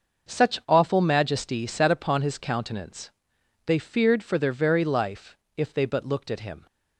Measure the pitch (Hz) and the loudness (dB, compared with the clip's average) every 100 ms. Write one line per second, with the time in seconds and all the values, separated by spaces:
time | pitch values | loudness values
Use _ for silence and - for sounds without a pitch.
0 | _ _ - - 247 - - 160 165 190 | _ _ -18 0 0 0 2 4 4 2
1 | 175 143 143 143 - 120 117 - 156 170 | 4 2 2 -2 -4 -6 -6 0 2 2
2 | - 139 143 - - 120 113 107 82 - | 0 0 -2 -6 -4 -4 -4 -8 -10 -16
3 | - _ _ _ _ _ - 160 - 233 | -20 _ _ _ _ _ -2 -2 -2 2
4 | 226 233 - 170 139 127 156 165 160 131 | 2 2 0 -2 -2 0 0 2 2 0
5 | 104 101 - _ _ - 147 - 131 131 | -2 -6 -18 _ _ -6 -4 -2 -2 -2
6 | 131 139 - 110 104 76 _ _ _ | -4 -6 -4 -8 -8 -14 _ _ _